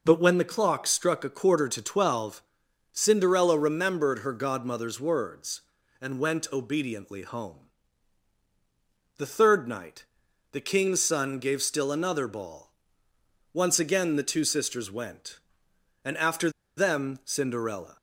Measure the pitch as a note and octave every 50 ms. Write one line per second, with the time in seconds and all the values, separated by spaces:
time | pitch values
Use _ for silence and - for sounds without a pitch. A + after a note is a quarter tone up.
0 | _ D#3+ E3 E3 F3 F3+ F3+ F3 E3 - - A3+ G#3+ F3+ D3+ B2+ - - - -
1 | - F3+ D#3+ - - C3 - - - F#3+ F3+ D#3 D3 B2 - A#2+ G#2 - - G3+
2 | G3 E3 C3 A#2 A2 G#2 - - _ _ _ _ _ _ _ _ _ _ _ -
3 | - G3+ G#3+ G#3 F#3 F3+ F#3 F#3 F3 F3 D#3+ D3+ D3 D3+ D3+ E3 F3+ F#3+ F#3 E3+
4 | D3 C#3 C3 A2 G#2 C3+ B2 G#2+ C3+ C#3 C3 B2+ A#2+ B2+ A#2+ A2+ A#2 A#2 A2 A#2
5 | C3+ E3 E3 C#3 G#2+ F2 D2+ - - - - - _ _ _ _ _ _ _ _
6 | B2+ C3 C3+ B2+ D3 D#3+ E3 D#3+ D#3+ - - C#3 A#2+ G#2+ D3 D3+ C#3 B2 A2 G#2
7 | F#2+ _ G2+ G2 F2 - - A#2+ A2 F#2 D#2+ C#2+ _ _ _ _ _ _ _ _
8 | _ _ _ _ _ _ _ _ _ _ _ _ _ _ _ _ _ _ _ _
9 | _ _ _ - D3 C3+ - - A3 G#3+ G#3 F#3 B2+ A#2+ A2+ G2 F2 D#2 _ -
10 | - _ _ _ _ _ _ _ _ _ - C#3 - - - F#3+ F#3+ F#3+ F#3 E3+
11 | - - D#3+ D3 C3+ C3+ C3+ C3 A#2+ C3+ C#3 C3+ - - - D3+ C#3 C#3 D3 D#3
12 | F3 F#3 F3 D3 C3 A2+ G#2 G#2+ F#2+ E2+ D#2+ D2 - _ _ _ _ _ _ _
13 | _ _ _ _ _ _ _ _ _ _ _ D#3+ F3+ F3+ - - E3 C#3+ F#3 F#3+
14 | F3+ E3+ D3+ C#3+ C3+ - - D#3+ D3 - - D3+ - - - B2 A2+ G2 G2+ A#2
15 | A#2+ G2+ E2 D#2+ _ - - _ _ _ _ _ _ _ _ _ _ _ _ _
16 | _ C3+ D#3 D#3 D#3+ E3 D#3+ - E3+ E3 D3+ _ _ _ _ - G3 F#3 D#3+ C#3+
17 | C3+ C3+ C3+ - _ - - - C#3 C3 A#2+ A#2+ A2+ A2+ G#2 F#2+ E2 C#2+ D2+ _